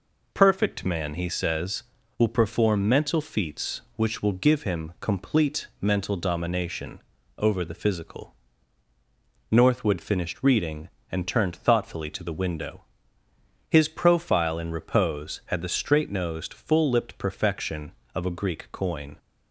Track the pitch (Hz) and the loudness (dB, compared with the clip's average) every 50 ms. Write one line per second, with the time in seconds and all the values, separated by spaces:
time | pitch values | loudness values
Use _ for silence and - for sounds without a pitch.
0 | _ _ _ _ _ _ _ - 196 196 190 - 220 - - - - 92 87 80 | _ _ _ _ _ _ _ 6 6 6 6 4 -2 -2 -2 -4 -2 0 0 0
1 | 76 76 76 82 90 87 - - - 85 80 80 87 98 - - - _ _ _ | -2 -4 -4 -4 -4 -4 -2 -2 -2 0 0 0 -2 -4 -6 -8 -10 _ _ _
2 | _ _ _ - 117 110 - - 113 107 - - 113 110 107 101 98 104 123 143 | _ _ _ 2 2 2 4 2 0 2 2 2 2 4 4 2 2 2 2 2
3 | 151 - - 160 - - - 113 90 78 73 - - - - - _ _ _ - | 2 0 -2 -4 -4 -2 -4 -2 -2 -2 -6 -8 -8 -8 -8 -10 _ _ _ -2
4 | 113 110 - - - 104 95 92 - 147 156 147 - 104 87 82 80 80 - _ | -2 -2 0 0 0 0 0 2 2 2 2 2 0 -4 -2 -2 -4 -8 -10 _
5 | - - 101 92 - - - 160 156 135 - - - - _ _ - 104 104 101 | -2 -2 -2 -2 -4 -2 0 0 0 0 -2 -8 -12 -12 _ _ 0 0 0 0
6 | - - 101 90 85 92 87 85 85 85 87 90 90 85 - - 71 65 57 - | 0 -2 -4 -2 0 -2 0 0 -2 -2 -2 -2 -2 -4 -6 -8 -10 -10 -12 -16
7 | _ _ _ _ _ _ _ - - 107 101 95 85 82 92 - - 107 95 85 | _ _ _ _ _ _ _ 0 0 0 2 0 -2 -4 -6 0 0 0 0 0
8 | 80 - - - - - _ _ _ _ _ _ _ _ _ _ _ _ _ _ | -8 -10 -12 -14 -14 -14 _ _ _ _ _ _ _ _ _ _ _ _ _ _
9 | _ _ _ _ _ _ _ _ _ _ 110 117 123 127 123 - - 107 98 - | _ _ _ _ _ _ _ _ _ _ 4 6 6 6 4 2 2 0 0 0
10 | - - 101 92 87 85 - - - 139 131 107 85 80 78 76 78 - _ _ | 0 -2 0 0 0 -4 -6 0 2 2 2 2 0 -2 -6 -8 -10 -14 _ _
11 | _ _ - 92 90 - - 120 101 90 85 - - - 117 110 - - - 82 | _ _ -4 -4 -4 0 0 0 0 0 -4 0 2 2 2 2 0 -4 -8 -6
12 | 78 78 - - 78 85 80 82 92 90 85 76 76 71 92 95 _ _ _ _ | -6 -6 -8 -8 -8 -6 -4 -2 -2 -2 -2 -4 -6 -10 -10 -14 _ _ _ _
13 | _ _ _ _ _ _ _ _ _ _ _ _ _ _ - 160 151 - _ - | _ _ _ _ _ _ _ _ _ _ _ _ _ _ 4 4 4 4 _ 2
14 | - 175 175 170 - - 95 87 82 82 80 85 82 82 82 82 - - - 110 | 4 4 4 4 2 0 2 2 2 0 -2 -2 -4 -4 -4 -6 -6 0 2 2
15 | 95 82 78 73 76 80 - - _ - 92 87 85 90 - - - - 147 151 | 2 2 -2 -6 -8 -10 -12 -14 _ -6 -6 -4 -4 -4 -6 -6 0 0 0 0
16 | 151 - 101 95 90 85 82 80 - - - - _ - 156 160 160 143 120 120 | 0 -2 -4 -2 -2 -2 -4 -6 -8 -10 -14 -18 _ 0 2 2 2 2 2 0
17 | 120 - - _ - 95 - - - 101 95 - - - 80 76 76 78 - _ | 0 -2 -12 _ -6 -6 -2 0 0 0 0 -2 -6 -6 -6 -6 -8 -10 -14 _
18 | _ _ _ 92 87 90 87 - 101 95 82 - - _ - - 98 90 82 71 | _ _ _ -2 -2 -2 -2 -2 -2 -2 -2 -4 -10 _ -6 -4 -4 -4 -2 -4
19 | 71 71 78 _ _ _ _ _ _ _ | -8 -12 -14 _ _ _ _ _ _ _